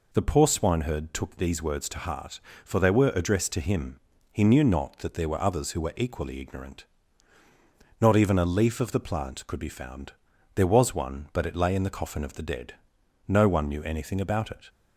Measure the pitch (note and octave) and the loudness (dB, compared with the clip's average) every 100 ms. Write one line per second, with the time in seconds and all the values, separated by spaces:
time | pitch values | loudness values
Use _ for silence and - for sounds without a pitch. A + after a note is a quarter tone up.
0 | _ - F#2+ D3 D3+ - G2+ E2 D#2 D2+ | _ -2 2 4 4 4 2 2 0 -4
1 | D#2 - F#2+ - F2 E2 D#2+ D2 - D#2+ | -6 -8 -8 -4 -2 -2 -4 -4 -6 -8
2 | F2+ C#2 - - - - - G2 F#2 G#2+ | -8 -8 -10 -16 -18 -20 -4 2 4 6
3 | C3+ F#2 E2+ G2 - G2 - F#2+ C2 C2 | 4 2 0 0 0 -4 -2 -2 -4 -12
4 | _ _ _ - G#2 C3 C#3+ E2 C2+ - | _ _ _ 2 6 6 6 2 -2 -8
5 | E2 - D#2+ D#2 G2 F2+ C#2+ E2+ D#2+ - | -8 -4 -4 -2 -2 -2 -4 -4 -4 -4
6 | B2 - C2+ C2 C2+ C2 C2 C2+ - _ | -6 -4 -8 -8 -12 -12 -14 -16 -20 _
7 | _ _ _ _ _ _ _ _ _ _ | _ _ _ _ _ _ _ _ _ _
8 | A2 G#2+ G2+ F#2+ F2 F2+ A#2 - B2 B2+ | 4 6 4 4 2 2 0 0 -4 -4
9 | - E2 C2+ C2+ - C#2+ D2+ - B1+ C2+ | -4 -8 -8 -12 -12 -10 -10 -12 -14 -12
10 | C#2 _ _ _ _ - F#2 A2+ B2 E2 | -16 _ _ _ _ 0 4 6 4 -2
11 | C2 C#2 C#2+ F2 E2 F2 F2 F#2+ F#2+ - | -6 -8 -6 -4 -4 0 0 0 -2 -4
12 | - - C#2+ - D#2+ B1+ B1 - _ _ | -8 -6 -8 -8 -8 -8 -10 -20 _ _
13 | _ _ - G2 G#2 E2 D2 D2 D#2 D#2 | _ _ 0 4 6 4 0 -4 -4 -6
14 | - G2 F#2+ G#2 A2 - - _ _ | -4 -4 -2 -4 -4 -12 -18 _ _